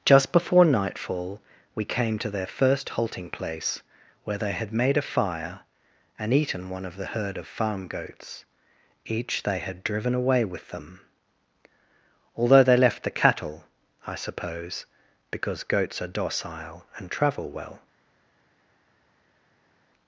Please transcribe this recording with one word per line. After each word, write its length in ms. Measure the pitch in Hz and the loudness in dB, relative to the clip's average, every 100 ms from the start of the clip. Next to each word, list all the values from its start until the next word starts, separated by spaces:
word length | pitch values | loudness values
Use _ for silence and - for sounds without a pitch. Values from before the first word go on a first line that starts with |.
Just 280 | - 139 - | 8 8 8
before 340 | 170 - 180 | 0 6 6
nightfall 760 | 170 113 98 - - 90 90 101 _ - _ | 8 6 2 -4 -6 -6 -6 -10 _ -20 _
we 100 | - | -6
came 320 | 107 - 113 110 | -4 0 0 -2
to 120 | 107 | -4
their 160 | 98 92 | -4 -6
first 420 | - 131 139 - | 2 2 2 -2
halting 400 | - 113 - 87 | -4 -2 -4 -10
place 540 | - 87 80 - - _ _ _ _ | -8 -6 -4 -6 -8 _ _ _ _
where 140 | - 101 | -6 -4
they 140 | 104 | -2
had 220 | 95 104 | -4 -4
made 240 | 110 131 139 | 0 2 0
a 40 | |
fire 580 | - - 98 82 82 98 _ _ _ _ _ - | 0 0 0 -2 -8 -12 _ _ _ _ _ -8
and 160 | 107 | 2
eaten 360 | 135 151 90 92 | 2 2 -6 -6
one 160 | 92 | -6
of 120 | 92 92 | -8 -8
the 80 | |
herd 340 | 95 110 101 92 | -6 -4 -4 -6
of 100 | 82 | -10
farm 400 | - 110 101 92 | -2 -2 -2 -6
goats 580 | 90 78 - - - - _ _ _ _ _ | -8 -8 -14 -18 -18 -20 _ _ _ _ _
each 380 | - 113 123 - | -6 -6 -4 -4
they 160 | - 92 | -2 -4
had 240 | 95 92 | -4 -12
driven 320 | - 107 120 | -6 -4 -2
away 300 | 127 127 127 | 0 2 2
with 240 | 104 87 - | 0 -4 -10
them, 320 | 85 76 90 _ _ _ _ _ _ _ _ _ _ _ _ _ - | -12 -10 -18 _ _ _ _ _ _ _ _ _ _ _ _ _ -2
although 260 | 120 135 | 8 8
they 140 | 127 123 | 10 6
left 260 | 127 - | 6 2
the 80 | 123 | -6
cattle, 540 | - 135 - 82 78 _ _ _ _ | 4 2 4 -8 -10 _ _ _ _
I 100 | - | -10
suppose, 680 | 90 - - 87 85 87 - - _ _ _ _ | -8 -8 -8 -6 -6 -8 -10 -14 _ _ _ _
because 320 | - - 90 | -6 -4 -6
goats 360 | - 104 92 - | -2 0 0 -4
are 60 | 90 | -6
docile 800 | 98 90 - 85 80 82 85 - - | -4 -4 -4 -8 -10 -12 -14 -16 -16
and 140 | - | -10
travel 400 | - 147 - 76 | 0 0 0 -8
well. 300 | 76 - - _ _ _ _ _ _ _ _ _ _ _ _ _ _ _ _ _ _ _ _ _ _ | -8 -10 -14 _ _ _ _ _ _ _ _ _ _ _ _ _ _ _ _ _ _ _ _ _ _